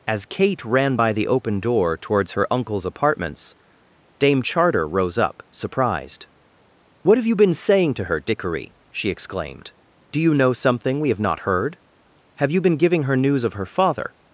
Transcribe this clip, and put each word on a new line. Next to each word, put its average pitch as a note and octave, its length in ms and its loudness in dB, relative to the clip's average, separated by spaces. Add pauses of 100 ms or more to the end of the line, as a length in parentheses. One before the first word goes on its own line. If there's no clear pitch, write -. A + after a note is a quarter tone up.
As G#2+ 180 -4
Kate G3 400 -2
ran C3 320 0
by A2+ 160 2
the G#2 160 -2
open A2 320 0
door F#2 380 0
towards G2+ 340 0
her - 180 0
uncle's G#2+ 360 -2
apartments, F2+ 680 -2 (640)
Dame C#3 240 4
Charter C3+ 460 0
rose F#2 300 -2
up, - 340 -2
surprised. G2+ 760 -4 (760)
"What G#3 140 6
have A3+ 80 -2
you A3+ 100 2
been F#3 180 6
saying F#3 420 2
to F#2+ 100 -4
her, D#2 160 -2
Dickory?" E2+ 540 -4 (140)
she - 200 -4
exclaimed. D#2 640 -8 (380)
"Do D3 100 -4
you E3 120 4
know C3 200 4
something C3 480 0
we D3 80 0
have G2 100 0
not G2 220 0
heard? G#2 380 -2 (560)
Have C#3 140 0
you F3 120 0
been E3+ 160 2
giving E3 260 2
her C3+ 140 0
news C3+ 260 2
of F#2+ 100 -2
her G2 120 -6
father?" - 500 -2 (180)